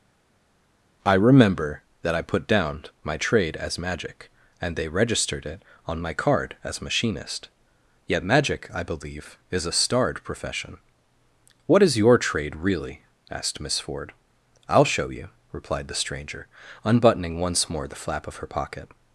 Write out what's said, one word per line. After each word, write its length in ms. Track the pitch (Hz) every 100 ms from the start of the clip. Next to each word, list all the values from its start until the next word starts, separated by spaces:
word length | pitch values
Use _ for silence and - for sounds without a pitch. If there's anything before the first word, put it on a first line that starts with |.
| _ _ _ _ _ _ _ _ _ _
"I 100 | 104
remember 680 | 95 113 135 107 87 76 87 _ _
that 120 | 85
I 60 | 82
put 260 | 82 101 -
down 380 | 107 78 76 - _
my 140 | - 78
trade 400 | - 117 82 73
as 220 | 78 -
Magic, 520 | 87 85 - - - _ _ _
and 160 | 90 80
they 100 | 80
registered 600 | 85 117 101 - 71 73
it 160 | 80 _ - -
on 140 | 82
my 120 | 85
card 440 | 78 - 113 65 -
as 180 | 69 -
'Machinist.' 680 | 71 - 117 82 67 - - _ _ _ _ _
Yet 180 | - 87
Magic, 460 | 87 139 143 80 -
I 120 | 90
believe, 560 | 87 80 73 73 - - _
is 160 | 90
a 80 | 82
starred 500 | - - 127 101 73
profession." 540 | - 87 64 - - 90 _ _ _ _ _ _ _ _
"What 160 | - 180
is 160 | 190 110
your 220 | 107 120
trade 360 | - 76 73
really?" 480 | 76 92 87 - - _ _ _
asked 300 | - - -
Miss 180 | 76 -
Ford. 340 | - 69 71 - _ _ _ _ -
"I'll 160 | 98
show 240 | 143 - 65
you," 220 | 64 - _ _
replied 360 | - - 71 71
the 80 |
Stranger, 540 | - - 69 73 - - - - -
unbuttoning 540 | 107 120 113 87 87 82
once 280 | 90 85 -
more 200 | 80 71
the 80 |
flap 320 | - - 76 -
of 100 | -
her 100 | -
pocket. 440 | - 69 - 71 - _